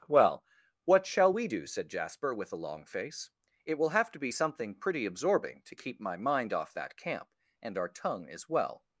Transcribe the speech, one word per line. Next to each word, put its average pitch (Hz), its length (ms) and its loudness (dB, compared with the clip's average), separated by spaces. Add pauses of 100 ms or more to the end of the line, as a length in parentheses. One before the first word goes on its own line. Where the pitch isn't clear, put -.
"Well, 110 360 8 (420)
what 190 200 6
shall 190 280 6
we 220 160 -2
do?" 101 200 -4
said 87 220 -6
Jasper, 92 460 -4
with 101 180 -6
a 95 40 -6
long 78 280 -8
face. - 460 -10 (340)
"It 156 140 -4
will 156 120 2
have 220 220 0
to 165 60 -16
be 135 140 -4
something 117 440 -4
pretty 156 300 -2
absorbing 98 640 0
to - 80 -18
keep - 260 -12
my 92 160 -4
mind 123 360 -2
off 80 220 -4
that - 220 -10
camp, - 380 -10 (260)
and 101 160 -8
our 90 120 -2
tongue 98 420 -8
as - 180 -14
well." - 380 -4 (140)